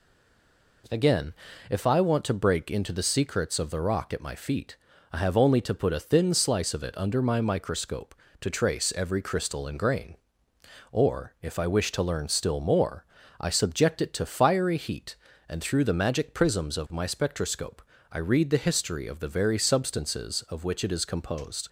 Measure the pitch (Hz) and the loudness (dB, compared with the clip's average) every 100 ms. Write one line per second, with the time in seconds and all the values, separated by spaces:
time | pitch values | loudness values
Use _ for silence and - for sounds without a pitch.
0 | _ _ _ _ _ _ _ _ - 117 | _ _ _ _ _ _ _ _ -8 2
1 | 147 101 73 - - - - 101 123 147 | 4 4 -2 -12 -20 -20 -4 0 4 4
2 | 185 151 - 107 101 87 - 101 98 90 | 4 2 0 2 4 4 0 -2 -2 -2
3 | - - 143 98 80 - 78 78 90 110 | 0 0 0 -2 -2 -2 -2 -2 0 0
4 | - - 71 - - 139 - - _ _ | -4 -8 -8 -10 -4 -4 -4 -20 _ _
5 | _ 87 95 98 139 127 113 104 92 76 | _ -2 2 6 6 6 2 0 0 -2
6 | - 156 180 170 - 107 85 76 64 - | 4 4 4 2 2 0 0 -4 -6 -4
7 | 98 127 127 117 113 95 - 82 - 62 | -2 2 2 2 0 -2 -4 -6 -4 -8
8 | - - _ _ 98 - 110 71 - - | -10 -20 _ _ -6 0 0 0 -4 -2
9 | 90 95 - 90 - 73 69 73 107 110 | -2 -2 -2 -4 -2 -6 -6 -2 0 -2
10 | 62 - _ _ _ _ - - - - | -6 -20 _ _ _ _ -20 -20 -6 2
11 | 135 65 - _ 85 - 87 101 - - | 2 0 -10 _ -8 -2 0 0 0 -2
12 | 87 82 73 - 90 71 76 170 - - | -2 -2 -2 -2 0 -2 2 2 2 -4
13 | _ - - - 90 - 98 - 160 - | _ -20 -20 -8 -4 0 0 4 2 2
14 | - - 85 - 131 185 180 165 - 87 | -6 -4 -6 4 4 4 0 -2 -4 -8
15 | - - - - - 82 - 139 127 87 | -10 -20 -20 -20 -10 -8 0 2 4 4
16 | 104 131 - - 170 101 76 76 76 85 | 2 2 -4 2 2 2 -2 -6 -6 -6
17 | 87 - 143 - 98 - 101 - _ _ | -4 -2 -4 -2 -4 -4 -8 -12 _ _
18 | _ - 82 131 151 147 175 160 - 80 | _ -6 2 2 4 2 2 -2 -4 -6
19 | 58 76 76 85 104 110 - 135 127 - | -6 -8 -4 2 2 2 2 2 0 -6
20 | 73 67 57 - - 82 90 90 - 87 | -4 -6 -6 -8 -6 -6 -4 -2 -2 -2
21 | - 87 - 80 71 - - | -2 -4 -4 -8 -6 -10 -10